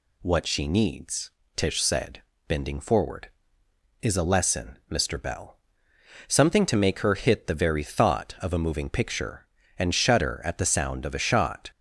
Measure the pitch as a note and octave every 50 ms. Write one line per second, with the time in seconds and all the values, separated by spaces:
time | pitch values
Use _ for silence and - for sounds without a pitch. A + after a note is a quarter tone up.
0 | _ _ _ _ - F2+ F2 D#2+ - - - - D2 D2 F2 G#2+ A2 F2 C2 -
1 | - - - - - - _ _ _ _ _ - - D#2 - - - - - C2
2 | - - - - _ _ _ _ _ _ E2 D2 C2+ - C#2+ C#2+ - - A2+ G#2+
3 | D#2+ C2 - - - - _ _ _ _ _ _ _ _ _ _ _ _ _ _
4 | - A#2 F#2 F#2 E2 E2+ G2 F#2 - - - C2+ A#1 - - - _ _ D#2+ -
5 | - - - C2+ - C2 A#1+ - - - - _ _ _ _ _ _ _ _ _
6 | _ - - - - - - - C#3 E3+ - G#3+ G3 - - G#2 G2+ G2 F#2 -
7 | - G#2+ G2+ - - C3 G#2+ - _ - F2 D2 F2 E2 D#2 D2+ D2 - - -
8 | A#2 G2 C2+ - - - - - - F2+ F2+ E2+ E2 D#2+ D#2 D#2 C#2+ C#2 - -
9 | - - - - B1+ A1 - - _ _ _ _ _ _ _ - G2 F2+ F2+ -
10 | - - A#2+ A2 D#2 B1+ B1 - - E2+ - - F#2 - - E2 D2 C2+ C2 C2
11 | C2+ D2 C2+ C#2+ - - B2 A2 E2+ G#2+ G2+ - _ - _ _